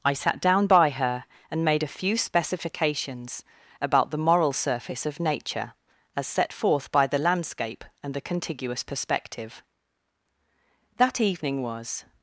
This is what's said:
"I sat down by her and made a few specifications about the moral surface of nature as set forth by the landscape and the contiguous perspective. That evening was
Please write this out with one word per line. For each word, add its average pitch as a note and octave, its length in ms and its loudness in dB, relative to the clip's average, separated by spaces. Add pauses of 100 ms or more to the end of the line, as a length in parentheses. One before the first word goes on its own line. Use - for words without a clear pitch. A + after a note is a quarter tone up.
"I C#3+ 100 4
sat - 280 -2
down F#3+ 260 4
by F3 260 8
her B2 340 -2 (260)
and D#3+ 140 0
made D#3 180 4
a - 140 -6
few G3 200 0
specifications - 1300 -4 (380)
about C#3 300 2
the D3+ 120 -2
moral E3 300 4
surface B2 520 -4
of D3+ 140 -4
nature D3 540 -4 (420)
as C#3 120 -2
set - 260 0
forth D#3+ 380 0
by C#3 160 4
the C#3 120 0
landscape D#3 640 -2 (200)
and C#3+ 100 -6
the C#3 80 -4
contiguous C3 600 -6
perspective. - 800 -6 (1300)
That B3+ 220 2
evening D#3 440 0
was A#2 420 -6 (180)